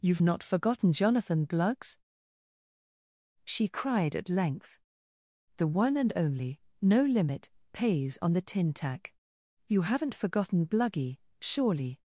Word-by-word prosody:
"You've 180 -2 +3
not 170 0 +3
forgotten 190 -1 +2
Jonathan 195 - +2
Bluggs?" 175 - -1 1.5
she 220 -3 +1
cried 205 - -1
at 190 - -5
length. 180 -6 -2 0.8
"The 165 - +1
One 220 - +2
and 240 -7 +2
Only, 135 -3 -2 0.2
no 210 +7 +6
limit, 190 - 0 0.2
pays 155 - 0
on 170 -1 +2
the 180 - +2
tin 180 -4 -1
tack. 140 -4 -7 0.5
You 200 -4 +2
haven't 270 - -1
forgotten 190 -4 0
Bluggy, 165 - -1 0.2
surely?" 155 - 0
180 Hz, 125 wpm, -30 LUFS, 155-220 Hz, 1.5 s, no